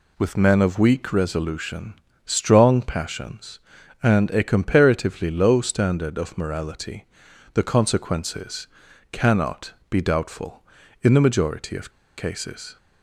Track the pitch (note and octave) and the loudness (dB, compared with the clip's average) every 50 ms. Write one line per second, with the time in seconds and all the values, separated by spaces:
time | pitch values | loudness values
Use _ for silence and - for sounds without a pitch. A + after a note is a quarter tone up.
0 | _ _ _ _ - - - G2+ G2 G2 G2 G2 G2 F#2 F#2 G#2+ G#2+ A#2 B2+ C3 | _ _ _ _ -4 -2 0 2 4 4 6 6 4 2 2 2 4 4 4 2
1 | - - - G2 F#2 F2 - E2 E2 E2 D#2 D#2 - - F2 E2 - A2 G#2 _ | -2 -4 -2 -2 -2 0 -2 -4 -4 -4 -6 -8 -10 -12 -12 -12 -14 -16 -18 _
2 | _ _ _ _ _ - - - - - A2 G#2+ A#2 B2+ B2+ B2 A#2+ - - E2+ | _ _ _ _ _ -6 -6 -6 2 6 8 8 8 8 6 2 0 -4 -8 -8
3 | D#2 - - - C2 A#1+ - A2 - - - - _ _ - - - _ _ _ | -8 -8 -10 -12 -12 -14 -14 -16 -18 -20 -20 -20 _ _ -20 -20 -20 _ _ _
4 | - A#2+ G#2+ G#2 G2+ - - G#2+ G#2 - - G2 F#2+ - - D3 D3 C3+ A#2 - | 2 4 4 4 2 2 0 -2 0 2 0 0 0 2 4 6 6 6 4 2
5 | - F#2+ - - - E2 E2 E2+ F#2 A2 B2+ B2 A#2+ - - - G2+ F#2 F2+ E2 | -2 -6 -4 -4 -6 -4 0 2 2 4 2 2 0 -4 -2 -2 -2 0 -2 -2
6 | E2 D#2 E2 - E2 - - - E2 D#2 D#2 D#2+ D#2+ D#2 D#2 - - - - G2+ | -6 -6 -6 -8 -8 -8 -6 -8 -6 -6 -6 -6 -8 -8 -10 -12 -14 -14 -14 -16
7 | _ _ _ _ _ - - - - - _ A#2 - - - B2 A2 - - F#2+ | _ _ _ _ _ -20 -20 -20 -20 -6 _ -4 -2 0 0 0 2 2 -2 -4
8 | - - F2+ E2 E2+ - - - - - - - - _ _ _ _ _ - _ | -2 -4 -6 -6 -6 -8 -10 -12 -12 -12 -14 -14 -16 _ _ _ _ _ -20 _
9 | _ _ - - - A#2+ A2+ G2 D#2 A#1 G1+ - - - - _ _ _ - F#2+ | _ _ -8 0 0 2 2 2 0 -4 -6 -10 -18 -20 -20 _ _ _ -4 -2
10 | E2+ - D#2+ D#2+ D#2+ - - - - - - _ _ _ _ _ - _ _ _ | 0 0 -2 -2 -4 -6 -12 -14 -14 -14 -14 _ _ _ _ _ -20 _ _ _
11 | - A#2+ B2 C#3+ C#3+ C3+ A#2 G2+ E2 D2+ D#2+ - - - - F#2 - - _ _ | 2 4 4 6 4 4 2 2 -2 -2 -4 -8 -12 -10 -10 -12 -12 -14 _ _
12 | _ _ _ - - F2 - - - - - - - - - _ _ _ _ _ | _ _ _ -10 -10 -10 -8 -8 -12 -14 -14 -16 -18 -20 -20 _ _ _ _ _